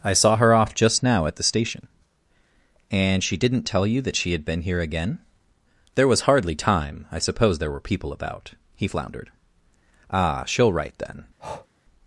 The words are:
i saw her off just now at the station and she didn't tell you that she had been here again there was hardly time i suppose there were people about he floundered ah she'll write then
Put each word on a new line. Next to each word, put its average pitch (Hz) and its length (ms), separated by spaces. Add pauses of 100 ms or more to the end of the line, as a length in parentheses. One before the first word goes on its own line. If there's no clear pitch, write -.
i 101 100
saw 110 240
her 113 160
off 110 200
just - 300
now 113 240
at 76 80
the - 80
station - 440 (1000)
and 95 340
she - 140
didn't 123 260
tell 95 220
you 117 160
that 123 140
she - 160
had 82 120
been 82 200
here 90 160
again 82 400 (760)
there 135 120
was 117 140
hardly 95 340
time 80 560
i 82 80
suppose 95 400
there 76 120
were 69 80
people 78 320
about - 420 (220)
he 98 120
floundered - 460 (760)
ah 80 360
she'll 120 260
write 76 280
then - 260 (800)